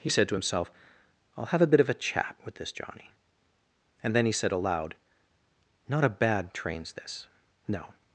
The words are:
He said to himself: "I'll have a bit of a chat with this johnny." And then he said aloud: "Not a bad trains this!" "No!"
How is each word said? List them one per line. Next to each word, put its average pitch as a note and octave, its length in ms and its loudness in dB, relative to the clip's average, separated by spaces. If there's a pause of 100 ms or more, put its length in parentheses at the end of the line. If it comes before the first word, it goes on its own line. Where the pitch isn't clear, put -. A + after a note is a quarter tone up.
He D#3+ 80 -4
said G#2 200 4
to G#2 60 0
himself: F#2 380 -2 (640)
"I'll A2+ 100 -8
have E3+ 140 2
a E3+ 60 8
bit C#3+ 140 6
of B2+ 80 4
a B2 60 -2
chat - 500 -4
with - 100 -12
this - 180 -10
johnny." - 380 -14 (960)
And A2+ 100 -2
then A#2 120 4
he A2+ 60 2
said G#2 200 0
aloud: F2+ 420 -2 (960)
"Not D3 160 2
a C3 60 4
bad G2+ 420 0
trains E2 400 -8
this!" - 360 -14 (380)
"No!" F#2+ 280 -6 (200)